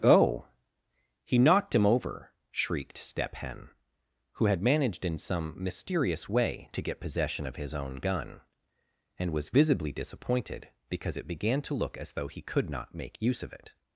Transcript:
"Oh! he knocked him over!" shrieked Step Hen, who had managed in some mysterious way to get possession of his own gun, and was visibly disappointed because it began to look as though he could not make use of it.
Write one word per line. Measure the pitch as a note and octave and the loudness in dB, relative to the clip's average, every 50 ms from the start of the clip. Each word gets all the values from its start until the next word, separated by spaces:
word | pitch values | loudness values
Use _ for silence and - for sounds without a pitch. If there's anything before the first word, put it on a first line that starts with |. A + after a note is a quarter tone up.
| - | 8
"Oh! | A#2+ D#3 D3+ B2 C#2+ A#1+ A#1+ - _ _ _ _ _ _ _ _ _ _ _ _ _ _ _ _ | 8 8 8 8 4 0 -4 -8 _ _ _ _ _ _ _ _ _ _ _ _ _ _ _ _
he | - B2+ | 2 4
knocked | A#2+ B2 D3+ F3+ G3+ G3 - - | 6 6 6 6 4 2 2 2
him | A2+ G#2 | 4 6
over!" | G#2 A#2 B2+ - - G1+ - - - _ _ _ _ | 6 4 2 0 -4 -8 -8 -12 -16 _ _ _ _
shrieked | - - - - F2+ D2 C2+ _ - | -2 -2 -2 0 -2 -4 -4 _ -8
Step | - - - - - C2 - - | -6 -6 -4 -2 -2 -4 -4 -4
Hen, | - - C2 A#1 G1+ G1+ - _ _ _ _ _ _ _ _ _ _ _ _ _ | -8 -8 -8 -8 -10 -14 -18 _ _ _ _ _ _ _ _ _ _ _ _ _
who | - A2+ | 0 2
had | G2+ G2 E2+ | 2 2 2
managed | F#2 A#2+ C#3+ D#3 C#3+ A#2 F#2 - - | 2 2 2 4 2 0 0 -2 -2
in | F2 E2 | -2 -2
some | D#2 - - F#2+ E2+ D#2+ D#2 - | -2 0 0 0 0 -2 -4 -6
mysterious | - F#2 F#2 - - - - F#3 E3+ C3 F#2 E2 - - | -4 -4 -4 -2 -4 -4 -2 0 0 0 0 0 -2 -4
way | - G2+ A#2+ A#2+ E2+ B1+ A1 - - | 0 2 2 2 2 -2 -6 -8 -6
to | - - | -6 -4
get | D#2+ E2 - _ | -4 -4 -6 _
possession | - D#2+ C#2+ E2+ D#2 C#2+ - - C#2+ | -6 -4 0 0 0 0 -2 -4 -4
of | C2+ C2 | -6 -4
his | - C#2+ C#2 D2 | -6 -6 -4 -4
own | D2 C#2 C2+ C2 | -4 -4 -4 -6
gun, | C2+ - F#2+ F#2+ E2 A#1+ G#1 G1+ - _ _ _ _ _ _ _ _ _ _ _ _ _ _ _ - | -4 -2 -2 -2 -2 -4 -6 -12 -18 _ _ _ _ _ _ _ _ _ _ _ _ _ _ _ -4
and | F#2 F2 | -2 0
was | D#2 D2+ C#2+ - | 0 -2 -2 2
visibly | - C3 D#3 D#3 C3+ E2+ D#2 D2+ | 4 4 4 6 2 0 0 -4
disappointed | C#2 - - - - - - - B2 B2+ - - A#1+ A1+ - - _ _ _ _ | -4 -4 -6 -6 -8 -10 -4 -2 -2 -2 -2 -4 -10 -10 -12 -18 _ _ _ _
because | F2+ - - E2+ D2+ | -6 -4 -2 -4 -4
it | D2+ - | -4 -6
began | D2 F2 D#2+ - G#2+ B2 D3 | -6 -6 -2 -2 0 0 -2
to | - - D3 | -2 -4 -2
look | A#2 E2 C#2 - | -2 -2 -2 -4
as | - D2 - - | -8 -10 -6 -6
though | - C#2+ | -6 -6
he | C#2+ - D#2+ | -6 -8 -10
could | - - - D3 A2+ D#2 | -12 -2 -2 -2 -2 0
not | C#2+ B1 A1+ _ - | -6 -6 -8 _ -8
make | E2 C2+ A#1+ - - | -10 -10 -10 -6 -2
use | A2 A#2+ B2+ - - | -2 -2 0 -2 -6
of | - - | -10 -12
it. | - - - _ _ _ _ _ | -16 -18 -20 _ _ _ _ _